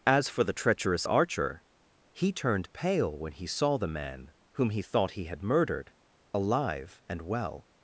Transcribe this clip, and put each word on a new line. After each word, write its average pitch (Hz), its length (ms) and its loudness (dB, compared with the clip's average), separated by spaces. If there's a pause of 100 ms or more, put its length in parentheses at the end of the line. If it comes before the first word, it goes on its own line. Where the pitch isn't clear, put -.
As 135 220 4
for - 140 2
the 92 160 0
treacherous 98 460 2
archer, 90 600 0 (480)
he 190 180 0
turned 107 400 0
pale 165 460 0
when 76 160 -6
he 82 120 -8
saw 143 320 0
the 87 160 -2
man, 67 380 -8 (220)
whom 123 160 2
he 107 120 0
thought 98 380 0
he 90 60 -6
had 80 180 -8
murdered, 104 480 0 (420)
alive 101 760 -2
and 85 120 -6
well. 82 480 -6 (140)